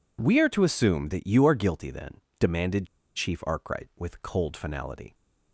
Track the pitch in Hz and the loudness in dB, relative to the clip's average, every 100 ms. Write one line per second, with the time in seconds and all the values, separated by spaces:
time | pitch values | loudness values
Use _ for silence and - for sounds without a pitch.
0 | _ - 117 262 311 - 180 - 110 80 | _ -2 2 4 4 4 2 4 2 2
1 | 73 87 - 117 143 131 98 85 69 64 | -2 -6 2 4 6 4 0 -2 -8 -10
2 | 67 - _ _ 92 85 90 98 92 _ | -14 -16 _ _ 0 2 0 -2 -4 _
3 | _ - - 82 - 78 - - - _ | _ -8 -6 -6 -4 -6 -6 -10 -10 _
4 | 85 - - 98 80 - 78 71 67 - | -12 -10 -6 -4 -4 -6 -8 -8 -8 -12
5 | - _ _ _ _ | -16 _ _ _ _